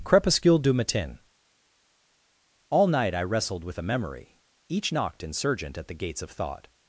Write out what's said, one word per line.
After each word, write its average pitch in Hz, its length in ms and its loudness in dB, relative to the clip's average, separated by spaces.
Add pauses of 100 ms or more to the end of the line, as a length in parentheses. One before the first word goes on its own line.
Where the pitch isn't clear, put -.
Crepuscule 175 560 6
du 135 140 4
Matin 107 460 -2 (1500)
All 185 180 4
night 123 280 2
I 87 60 0
wrestled 92 420 -2
with 87 140 -8
a 85 60 -6
memory 87 580 -6 (260)
Each 185 260 -4
knocked 120 300 -4
insurgent 82 560 -4
at 80 100 -10
the 87 60 -10
gates 80 280 -6
of 80 80 -10
thought. - 400 -8 (200)